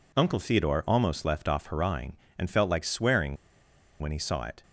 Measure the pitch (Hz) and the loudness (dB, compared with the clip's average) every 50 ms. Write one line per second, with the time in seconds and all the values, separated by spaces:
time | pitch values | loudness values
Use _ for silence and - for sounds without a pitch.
0 | _ _ _ 135 147 - - 98 - - 117 104 85 76 71 78 - - 110 123 | _ _ _ 2 2 2 2 -2 0 2 2 4 4 4 0 0 2 2 2 4
1 | 120 87 78 - - 80 76 - - 80 76 73 - - 78 78 85 98 87 65 | 4 2 0 0 -2 -2 -2 -2 0 -2 -2 -2 -2 -6 -4 -2 -2 -2 -2 -4
2 | 64 67 - - _ _ _ - 90 87 - 110 104 90 87 82 - - - - | -6 -10 -12 -16 _ _ _ -6 -6 0 2 2 2 2 0 -2 -2 -6 -6 0
3 | 110 120 131 104 76 69 69 - _ _ _ _ _ _ _ _ _ _ _ - | 2 2 2 2 2 -2 -6 -8 _ _ _ _ _ _ _ _ _ _ _ -6
4 | 76 76 76 76 - - 92 69 57 58 - - - - | -4 -4 -4 -4 -4 -4 -4 -4 -4 -8 -12 -14 -20 -20